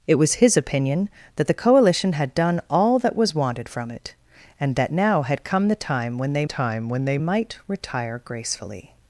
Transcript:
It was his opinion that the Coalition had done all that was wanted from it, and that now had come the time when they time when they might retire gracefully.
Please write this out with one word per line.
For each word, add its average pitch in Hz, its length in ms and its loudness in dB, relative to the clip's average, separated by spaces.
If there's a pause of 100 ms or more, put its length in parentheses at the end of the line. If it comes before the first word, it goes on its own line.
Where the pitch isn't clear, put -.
It 160 80 6
was 151 200 2
his 240 220 4
opinion 143 520 0 (260)
that - 120 0
the 175 60 2
Coalition 214 600 4
had 143 200 -2
done 170 360 0
all 214 300 2
that 240 160 0
was 208 200 0
wanted 123 340 -2
from 117 220 -8
it, - 240 -16 (440)
and 139 160 0
that 131 180 0
now 185 320 2
had 135 200 -2
come 196 240 0
the 214 80 2
time 120 420 -4
when 135 160 -2
they 147 120 0
time 117 440 -4
when 127 160 -2
they 139 120 0
might 190 500 -2
retire 120 520 -6
gracefully. 110 760 -10 (160)